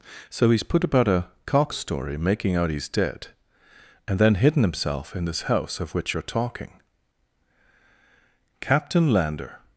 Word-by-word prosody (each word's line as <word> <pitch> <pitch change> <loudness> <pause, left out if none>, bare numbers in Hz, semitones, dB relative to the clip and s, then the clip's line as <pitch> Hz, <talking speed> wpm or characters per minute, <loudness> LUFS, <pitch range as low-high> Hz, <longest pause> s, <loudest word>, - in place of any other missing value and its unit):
So 115 - +2
he's 115 -2 +3
put 170 +1 0
about 130 -9 +3
a 90 -2 +2 0.2
cock 145 +1 +2
story 70 - -5
making 95 +3 0
out 85 -2 0
he's 75 -3 -5
dead, - - -3 0.8
and 95 - -2
then 110 0 +6
hidden 145 - +4
himself 75 -5 -3
in 90 -2 -4
this 85 -1 -3
house - - -1
of - - -8
which - - -2
you're - - -6
talking."" 120 +1 -5 1.8
Captain 150 +1 +2
Lander 75 -7 -2
100 Hz, 145 wpm, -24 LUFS, 85-130 Hz, 1.8 s, then